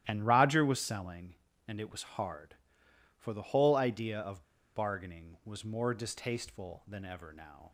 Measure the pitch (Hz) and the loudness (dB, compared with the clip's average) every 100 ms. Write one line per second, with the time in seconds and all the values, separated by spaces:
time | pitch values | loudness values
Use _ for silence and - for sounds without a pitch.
0 | - 104 107 123 139 156 147 131 - 104 | -4 -2 6 8 8 6 4 2 -2 -4
1 | 87 87 90 - _ _ - 107 107 - | -6 -10 -14 -18 _ _ -10 -8 -8 -10
2 | - - 95 76 78 - _ _ _ _ | -10 -4 -4 -4 -14 -20 _ _ _ _
3 | _ _ - 104 98 139 147 139 127 107 | _ _ -8 -6 0 6 6 6 2 0
4 | 113 107 98 95 _ _ _ - 104 98 | -4 -4 -6 -10 _ _ _ -4 -2 -2
5 | 92 82 82 82 110 104 110 110 120 113 | -8 -14 -16 -16 -14 -10 -8 -2 0 0
6 | 113 - 123 120 - - 90 85 - 101 | -6 -6 -4 -4 -6 -12 -12 -14 -12 -10
7 | 95 90 82 78 78 71 80 | -10 -12 -12 -16 -18 -18 -20